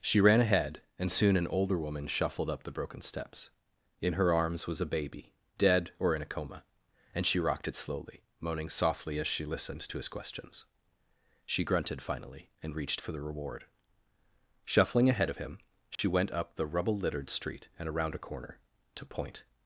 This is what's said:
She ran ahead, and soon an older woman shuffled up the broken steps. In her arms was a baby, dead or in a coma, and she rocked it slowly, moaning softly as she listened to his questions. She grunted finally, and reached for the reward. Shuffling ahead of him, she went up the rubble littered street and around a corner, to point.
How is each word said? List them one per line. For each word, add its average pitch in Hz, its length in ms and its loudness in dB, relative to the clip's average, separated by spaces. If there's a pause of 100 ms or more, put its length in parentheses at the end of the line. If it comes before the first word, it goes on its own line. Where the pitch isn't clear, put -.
She - 180 4
ran 104 220 8
ahead, 87 400 2 (160)
and 92 140 0
soon 101 260 8
an 85 100 2
older 95 300 0
woman 76 300 -4
shuffled 78 420 -2
up 71 140 -4
the - 80 -8
broken 76 300 -8
steps. - 500 -4 (500)
In 90 120 0
her 87 200 4
arms 82 320 0
was 80 160 -2
a 90 40 0
baby, 76 460 -6 (280)
dead 92 400 4
or 87 160 2
in 76 80 -4
a - 20 -6
coma, 78 380 -8 (500)
and 92 120 -2
she - 140 2
rocked 78 280 0
it 76 80 -4
slowly, - 480 -4 (160)
moaning 80 300 -4
softly 78 500 2
as 76 80 -2
she - 180 -2
listened 76 420 -4
to - 120 -8
his - 100 -4
questions. - 560 -10 (840)
She - 200 0
grunted 82 360 0
finally, - 480 -8 (140)
and 78 120 -8
reached 73 260 -2
for - 80 -8
the 76 120 -6
reward. 73 420 -8 (1000)
Shuffling 120 460 6
ahead 98 200 2
of - 80 -6
him, 82 200 -8 (320)
she - 180 -2
went 90 220 4
up - 260 -4
the 80 100 -2
rubble 87 300 0
littered 76 320 -2
street - 400 -2 (120)
and 82 80 -4
around 80 260 -2
a 76 60 -8
corner, - 400 -12 (340)
to - 100 -10
point. - 380 -8 (240)